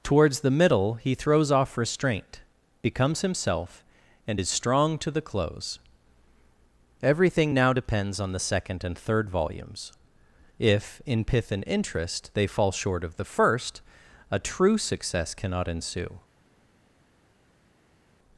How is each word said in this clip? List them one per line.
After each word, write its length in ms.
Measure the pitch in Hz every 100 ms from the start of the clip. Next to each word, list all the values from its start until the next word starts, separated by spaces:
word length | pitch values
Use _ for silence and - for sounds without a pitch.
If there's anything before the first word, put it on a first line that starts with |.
Towards 360 | - 147 151 131
the 120 | 135
middle, 440 | 143 175 117 101
he 200 | 113 135
throws 360 | 127 - 151 143
off 260 | 135 131 -
restraint, 640 | 117 - 139 101 - - - _ _ _
becomes 400 | 117 - 135 160
himself, 640 | 190 180 - 85 87 - _ _ _ _ -
and 140 | 101
is 100 | 90
strong 500 | - 120 135 156 156
to 120 | -
the 100 | 151
close. 580 | 151 101 78 - - - - _ _ _ _ _ _ _ _ _ _ _
Everything 520 | 123 151 185 170 151
now 200 | 135 127
depends 500 | 127 - 107 98 95
on 100 | 98
the 80 | 92
second 440 | - 95 - 90
and 140 | 90 82
third 320 | - 110 107
volumes. 600 | 92 78 - - 98 - - _ _ _ _ - -
If, 420 | 113 101 - -
in 200 | - 113
pith 260 | 110 120 -
and 120 | 98 -
interest, 640 | 202 202 85 85 - -
they 140 | 107 98
fall 240 | - 101
short 320 | - 101 90
of 140 | 82 80
the 80 |
first, 560 | 101 - 208 120 - - - - - - -
a 80 | 98
true 380 | - - 185 220
success 580 | - 92 - 87 82
cannot 320 | - 95 90 87
ensue. 520 | 82 - 90 87 92 _ _ _ _ _ _ _ _ _ _ _ _ _ _ _ _ _ _ _ _ _